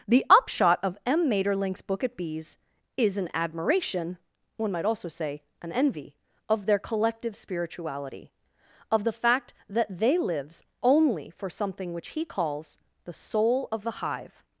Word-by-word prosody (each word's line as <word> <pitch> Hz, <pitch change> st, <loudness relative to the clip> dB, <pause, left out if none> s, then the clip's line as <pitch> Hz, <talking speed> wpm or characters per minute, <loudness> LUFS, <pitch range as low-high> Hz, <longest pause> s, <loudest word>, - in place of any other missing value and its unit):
The 250 Hz, +3 st, +6 dB
upshot 220 Hz, -, +7 dB
of 190 Hz, 0 st, -1 dB
M. 305 Hz, +5 st, +3 dB
Maeterlinck's 195 Hz, -2 st, 0 dB
book 195 Hz, +3 st, -4 dB
at 250 Hz, -1 st, -2 dB
bees 160 Hz, -2 st, -5 dB, 0.4 s
is 210 Hz, -6 st, +2 dB
an 185 Hz, -4 st, -2 dB
admiration, 170 Hz, -, 0 dB, 0.4 s
one 220 Hz, -2 st, -1 dB
might 175 Hz, 0 st, -2 dB
also 215 Hz, -4 st, 0 dB
say 150 Hz, -3 st, -5 dB, 0.2 s
an 170 Hz, -, -8 dB
envy, 235 Hz, -, 0 dB, 0.3 s
of 215 Hz, -2 st, +1 dB
their 205 Hz, -1 st, +4 dB
collective 225 Hz, +1 st, -1 dB
spirituality; 165 Hz, -7 st, -6 dB, 0.6 s
of 220 Hz, -2 st, +3 dB
the 230 Hz, -, 0 dB
fact 240 Hz, +3 st, +2 dB, 0.2 s
that 225 Hz, +2 st, +1 dB
they 225 Hz, -, +2 dB
lives 160 Hz, -, -3 dB, 0.2 s
only 255 Hz, -, +4 dB
for 190 Hz, +3 st, -7 dB
something 190 Hz, -2 st, -4 dB
which 170 Hz, -1 st, -7 dB
he 315 Hz, +1 st, -3 dB
calls 155 Hz, -, -3 dB, 0.3 s
the 175 Hz, -, -9 dB
Soul 230 Hz, -, +1 dB
of 220 Hz, -2 st, -3 dB
the 230 Hz, -, -2 dB
Hive. -, -, -6 dB
200 Hz, 155 wpm, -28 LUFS, 170-230 Hz, 0.6 s, upshot